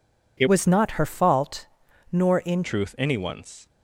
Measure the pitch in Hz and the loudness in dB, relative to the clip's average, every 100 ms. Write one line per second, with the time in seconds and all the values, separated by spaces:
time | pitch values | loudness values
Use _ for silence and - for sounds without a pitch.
0 | _ _ _ _ 175 190 - 185 220 - | _ _ _ _ 2 4 4 2 2 -2
1 | 151 - 180 135 147 - - _ _ _ | -4 0 2 2 -2 -10 -18 _ _ _
2 | - 175 185 185 175 175 175 107 101 - | -6 0 2 0 0 -4 -2 -2 -4 -4
3 | 143 120 90 - - - - _ | -2 -2 -4 -8 -14 -20 -20 _